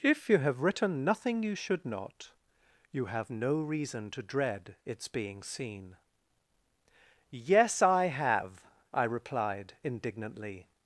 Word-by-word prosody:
"If 295 -2 +4
you 205 - +8
have 140 -2 0
written 185 - +1
nothing 225 +2 +1
you 210 -1 -1
should 185 -3 -2
not, 105 -5 -9 0.6
you 130 - -2
have 115 -1 -5
no 125 +6 0
reason 145 -8 -4
to - - -8
dread 125 -6 -3
its - - -8
being 100 -1 -6
seen." 100 -7 -9 1.3
"Yes, 200 - +5
I 185 -1 +7
have," 130 - 0 0.3
I - - +3
replied 105 -4 -3
indignantly. 110 - -7
130 Hz, 125 wpm, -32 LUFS, -, 1.3 s, you